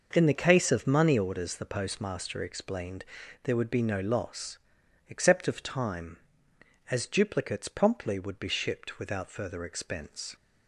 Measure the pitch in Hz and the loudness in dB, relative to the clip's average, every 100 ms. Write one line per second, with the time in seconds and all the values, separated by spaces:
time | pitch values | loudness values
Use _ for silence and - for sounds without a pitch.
0 | _ 170 160 135 170 180 - 117 - 143 | _ 4 4 4 6 6 6 2 4 4
1 | 165 123 92 92 87 - - 104 98 - | 6 4 2 -2 -6 -8 -6 -4 -4 -6
2 | 101 90 - 101 92 - - 95 90 92 | -6 -6 -8 -8 -8 -8 -8 -8 -6 -12
3 | - - - - - 120 113 123 113 98 | -14 -18 -18 -8 -2 0 2 0 2 0
4 | 98 117 - - - - _ _ _ _ | 0 -2 -2 -10 -12 -14 _ _ _ _
5 | _ - - 180 - - - 131 117 87 | _ 2 4 4 0 -4 -6 -4 -4 -6
6 | 82 85 _ _ _ _ _ _ - 127 | -10 -16 _ _ _ _ _ _ -6 -4
7 | - - 208 - - 104 - - 208 233 | 0 0 2 0 -2 -6 -6 2 2 2
8 | - 98 95 95 98 - - 95 - - | -4 -4 -6 -8 -4 -2 -2 -6 -10 -12
9 | 104 98 90 - 98 87 87 - - 90 | -6 -6 -6 -8 -8 -8 -8 -10 -8 -10
10 | 73 - - - _ _ | -10 -12 -14 -14 _ _